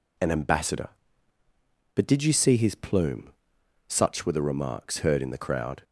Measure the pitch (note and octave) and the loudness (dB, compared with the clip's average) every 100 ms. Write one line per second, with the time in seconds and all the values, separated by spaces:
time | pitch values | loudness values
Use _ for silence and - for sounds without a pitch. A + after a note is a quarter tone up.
0 | _ _ E2+ D#2+ D2+ D#2 - B1+ - _ | _ _ 0 0 2 0 0 -6 -8 _
1 | _ _ _ _ _ _ _ _ _ - | _ _ _ _ _ _ _ _ _ -2
2 | G2+ C#3 D3+ C#3+ - A#2+ A2 - - G2 | 2 2 2 2 4 4 2 -2 -2 0
3 | D#2+ A#1 - _ _ _ _ _ _ - | 0 -4 -12 _ _ _ _ _ _ 0
4 | - - F2+ D#2 D2 C#2+ C2+ A1 - - | 0 0 -2 -2 -2 -2 -4 -6 -8 -2
5 | E2 C#2+ C2 B1 - C2+ A#1+ C2+ _ | 0 0 -2 -8 -4 -4 -4 -10 _